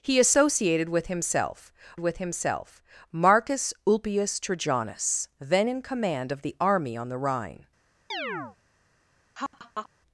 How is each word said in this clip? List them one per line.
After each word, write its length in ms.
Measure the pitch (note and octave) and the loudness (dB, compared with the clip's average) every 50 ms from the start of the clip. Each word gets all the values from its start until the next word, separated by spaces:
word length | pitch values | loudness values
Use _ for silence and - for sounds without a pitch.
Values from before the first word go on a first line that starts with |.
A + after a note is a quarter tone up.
| - | 0
He 160 | - C4+ B3+ | 4 4 6
associated 680 | A#3+ - - C#4 C#4+ D4 - - A3+ F3 E3 D#3+ D#3+ E3 | 6 6 6 6 6 4 4 2 2 2 2 2 0 0
with 180 | E3+ E3+ D#3+ | 0 -2 0
himself 640 | - F3+ F3 E3 - - C#3 G2 - - - - - _ _ - - - - | -2 -4 -4 -4 0 0 0 0 0 -4 -12 -20 -20 _ _ -20 -20 -12 -4
with 180 | E3+ E3+ E3 - | -2 -2 -2 -2
himself 640 | F#3 F3 E3+ - - D3 G2+ - - - - - _ _ - - - _ | -6 -6 -6 -2 -2 -2 -2 -2 -6 -12 -20 -20 _ _ -20 -20 -20 _
MARCUS 640 | - D#3+ E3+ F#3 G3+ A3+ A3 - C#4 C4 - - - _ _ | -2 4 6 6 6 6 4 0 -4 -2 -2 -6 -8 _ _
ULPIUS 540 | G3 G#3+ A3 - G#3+ G3+ G3+ G3+ G3+ - - | 2 2 2 0 -2 -2 -2 -2 -2 -4 -6
TRAJANUS, 920 | - - F3+ E3 - D3+ C3+ B2 A2+ G2+ E2+ - - - - - - _ _ _ | -4 -4 -4 -2 0 0 0 0 -2 -4 -6 -6 -4 -4 -2 -4 -6 _ _ _
then 280 | C#3+ C3+ F3 F#3+ G#3+ A#3+ | -2 0 2 2 2 0
in 140 | B3+ C4 | -2 -4
command 480 | B3+ - C4+ B3 A3+ F#3 D#3 C3 B2+ C3 | -6 -6 -4 -2 -2 -2 -2 -2 -4 -4
of 120 | C#3 C#3 | -6 -6
the 120 | - D3 - _ | -6 -8 -4 _
army 360 | F3 G3 G3+ F#3 D3+ B2 A2+ | 2 2 2 2 0 -4 -6
on 120 | A#2 A#2+ B2 | -8 -8 -8
the 100 | B2+ C3 | -6 -4
Rhine. 480 | C3+ C#3 C3 B2 G#2+ E2+ A1+ - - _ _ _ _ _ _ _ _ _ G#4+ F#4+ D5+ B4 G#4 E4 C#4 A#3 - _ _ _ _ _ _ _ _ _ _ _ _ _ _ _ _ - C4 - _ _ - A#3+ _ G#3+ G#3 - _ _ _ _ | -2 -2 -2 -2 -6 -8 -12 -16 -20 _ _ _ _ _ _ _ _ _ -8 -8 -6 -6 -6 -8 -10 -12 -16 _ _ _ _ _ _ _ _ _ _ _ _ _ _ _ _ -10 -10 -10 _ _ -20 -12 _ -12 -12 -12 _ _ _ _